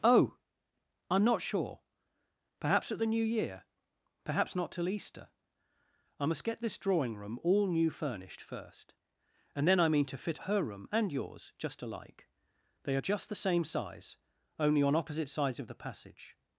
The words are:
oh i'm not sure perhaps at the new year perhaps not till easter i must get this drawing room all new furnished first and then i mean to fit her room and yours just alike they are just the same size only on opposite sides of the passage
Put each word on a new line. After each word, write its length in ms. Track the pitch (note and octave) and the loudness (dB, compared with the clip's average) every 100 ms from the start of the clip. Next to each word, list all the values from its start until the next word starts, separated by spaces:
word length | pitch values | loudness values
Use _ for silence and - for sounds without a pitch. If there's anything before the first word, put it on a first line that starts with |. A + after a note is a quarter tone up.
oh 340 | A3+ B3 B2+ - _ _ _ _ _ _ _ | 8 6 6 -2 _ _ _ _ _ _ _
i'm 120 | F#3+ | 4
not 200 | G#3+ B3+ | 4 2
sure 380 | - G3+ G#2+ F#2+ _ _ _ _ _ _ _ _ | 0 -2 -2 -6 _ _ _ _ _ _ _ _
perhaps 320 | D3+ F#3+ - | 2 2 2
at 60 | F#3 | -2
the 80 | |
new 180 | A3+ A3+ | 2 2
year 420 | A3+ A3+ B2+ F#2+ _ _ _ _ _ _ | 2 0 -2 -6 _ _ _ _ _ _
perhaps 320 | - D3+ - | -4 0 0
not 160 | F3+ E3 | -2 -4
till 180 | - F3 | -2 -4
easter 400 | G#3 - - - _ _ _ _ _ _ _ _ _ | -4 -8 -16 -18 _ _ _ _ _ _ _ _ _
i 60 | |
must 180 | D3 E3 | -2 0
get 160 | - A#3 | -4 -4
this 200 | A#3 - | -6 -4
drawing 380 | G3 F3+ B2 G#2 | 0 0 0 -4
room 220 | G#2 A#2 | -6 -2
all 240 | E3+ G3+ G3 | 2 4 4
new 240 | E3 E3 | 2 2
furnished 500 | - D3 G#2 F#2 - | 0 -4 -4 -10 -14
first 540 | - A#2 F#2 - - _ _ _ _ _ _ | -10 -10 -10 -18 -20 _ _ _ _ _ _
and 140 | - D3+ | 0 2
then 120 | F#3 | 4
i 100 | D#3+ | 4
mean 160 | D3+ | 4
to 120 | C#3 B2+ | 2 -2
fit 240 | - D#3 | -6 -6
her 220 | - G#3 | -2 -2
room 280 | C3+ G2+ - | -2 -6 -4
and 220 | A3 G#3 | -2 0
yours 400 | C#3 F#2 F#2+ - _ | -2 -4 -8 -16 _
just 240 | D3 - | -8 -6
alike 460 | A#2+ G2 F2 - _ _ _ _ _ _ | -8 -8 -10 -20 _ _ _ _ _ _
they 140 | - | -2
are 140 | C3+ C3+ | -2 0
just 200 | G3 - | -4 -4
the 60 | |
same 280 | G3+ G3 F3 | -4 2 2
size 540 | E3 C3+ F#2+ F#2 - - _ _ _ - | 2 -4 -4 -10 -16 -20 _ _ _ 0
only 220 | D3+ D3 | 2 4
on 140 | C#3+ | 4
opposite 340 | D3+ D3 D3+ C#3+ | 2 0 -4 -4
sides 300 | - C#3 B2+ | -2 -2 -2
of 80 | A2+ | -8
the 80 | |
passage 640 | A#2+ C3+ A2+ F#2 - - - _ | -8 -10 -10 -16 -18 -20 -20 _